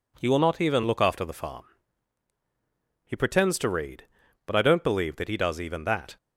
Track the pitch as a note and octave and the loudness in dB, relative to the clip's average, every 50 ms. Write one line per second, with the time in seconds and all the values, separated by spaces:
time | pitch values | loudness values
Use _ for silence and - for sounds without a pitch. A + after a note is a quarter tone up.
0 | _ _ _ - - A#2+ C3 C#3 D#3 E3+ - - F3 D#3 C#3 B2 A2+ A2+ A2+ - | _ _ _ -4 0 2 2 4 2 2 2 0 -2 0 2 2 2 0 2 4
1 | G#2+ F#2+ - - F#2+ D#2+ D#2+ - - D2 C2 A#1+ - _ _ _ _ _ _ _ | 2 2 2 0 -8 -8 -6 -10 -10 -10 -10 -14 -18 _ _ _ _ _ _ _
2 | _ _ _ _ _ _ _ _ _ _ _ _ _ _ _ _ _ _ _ _ | _ _ _ _ _ _ _ _ _ _ _ _ _ _ _ _ _ _ _ _
3 | _ _ - - C3+ A#2+ - F#3 G3 F#3+ E3+ - - A2+ F#2 E2 D2 C#2 C#2 - | _ _ -4 -2 -2 2 2 2 2 2 0 0 -2 -2 -2 -2 -4 -6 -12 -18
4 | - _ _ _ _ _ _ _ _ - G#2 G#2 G#2+ C#3 E3 E3+ - C3 G#2+ F#2+ | -20 _ _ _ _ _ _ _ _ 0 0 4 4 4 4 4 2 0 0 2
5 | F2 D#2 D2 - F#2 - G#2+ G#2 F#2+ F2 D#2+ D#2+ F2 D#2+ E2+ E2 D#2 G2 A2 F#2 | 0 -2 -4 -8 -6 -6 -2 -2 -2 -2 -2 -4 -8 -8 -8 -6 -2 -2 -2 -2
6 | C#2 - - _ _ _ _ | -4 -14 -20 _ _ _ _